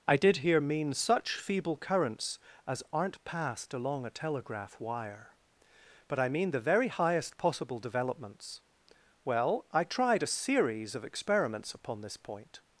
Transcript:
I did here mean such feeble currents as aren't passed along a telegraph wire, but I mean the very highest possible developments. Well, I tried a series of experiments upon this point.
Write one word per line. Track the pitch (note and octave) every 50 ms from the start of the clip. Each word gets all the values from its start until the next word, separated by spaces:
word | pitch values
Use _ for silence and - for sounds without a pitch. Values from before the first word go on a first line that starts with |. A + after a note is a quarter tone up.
| _
I | - C#3+
did | C#3 - G3 G3
here | D3+ B2+ E3+ E3 D#3
mean | D3 C#3+ D#3 D#3 D3+ D3 C3
such | - - - A#3 B3 - - -
feeble | - - - G3 F#3+ E3 - D#3+
currents | - - - G3 F#3+ D#3+ A#2 G#2+ - - - - - _ - - - _
as | - C3 - - _
aren't | - D#3 F3+ F#3+ A#2 - _
passed | - - E3+ D#3+ C3+ A#2 - - _ C#3+
along | B2+ A#2+ C#3 C#3+ C#3 B2
a | A2+
telegraph | _ - D#3+ D#3+ D3+ C3 - - A2+ G#2 G2+ G2+ - -
wire, | A2+ A2+ A#2 A#2+ A2+ G#2 G#2 G#2+ A2+ - _ _ _ _ _ _ _ _ - - - - - - _
but | _ D3 B2+
I | B2+ B2+
mean | C3+ D#3+ G3 F#3
the | C#3+ C3
very | A2+ D3 F3 A3 C4
highest | A3+ - - F3 E3 F3 E3 - - -
possible | - - - - - D#3+ B2 B2+ A#2
developments. | G2+ A#2+ G#2 B2 B2+ B2+ B2 - A#2+ G2+ - - - - - - _ _ _ _ _ _ - _ _ _ _ _ _
Well, | C#3 A#2+ A#2 A#2+ D3 G3+ B3+ - _
I | - D#3 F3
tried | - - - B3+ B3 A3+ F3+ D3+
a |
series | - - - - - C#4 C4+ F#3 A#2+ A2 A2 A2 G#2 -
of | B2 A2
experiments | - - - - - G3+ G#3 E3+ A#2 A2 G#2+ - - -
upon | - - - A#2+ G#2
this | G#2 G2+ -
point. | - - - G#2+ G2+ A2 _ - - _ _ _ _